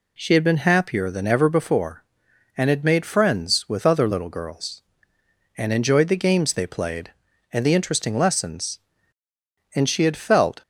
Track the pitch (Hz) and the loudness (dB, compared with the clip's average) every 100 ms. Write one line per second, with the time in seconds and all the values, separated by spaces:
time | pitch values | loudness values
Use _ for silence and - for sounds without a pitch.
0 | _ - - 165 165 160 175 180 180 104 | _ -16 2 2 4 2 2 2 0 -4
1 | 95 95 101 120 156 160 - 131 80 80 | -4 -4 0 2 2 2 0 -2 -2 -12
2 | _ _ _ _ _ - 131 143 151 165 | _ _ _ _ _ -2 0 2 2 0
3 | - 208 208 104 85 - - 104 160 160 | 2 2 2 0 -2 -4 -2 0 2 2
4 | 117 95 85 85 82 80 - - _ _ | 2 0 -6 -10 -10 -12 -14 -14 _ _
5 | _ _ _ _ _ - 110 113 120 139 | _ _ _ _ _ -8 -2 0 4 4
6 | 165 185 185 185 151 - 90 - 85 82 | 4 0 2 2 0 -4 -6 -6 -6 -6
7 | 87 _ _ _ _ 123 131 180 - 151 | -12 _ _ _ _ -2 0 0 0 -4
8 | - 110 185 - 87 80 - - _ _ | -4 0 0 0 -8 -10 -10 -12 _ _
9 | _ _ _ _ _ _ _ - 135 - | _ _ _ _ _ _ _ -2 -2 2
10 | 160 151 - 208 85 - | 0 0 2 4 4 -2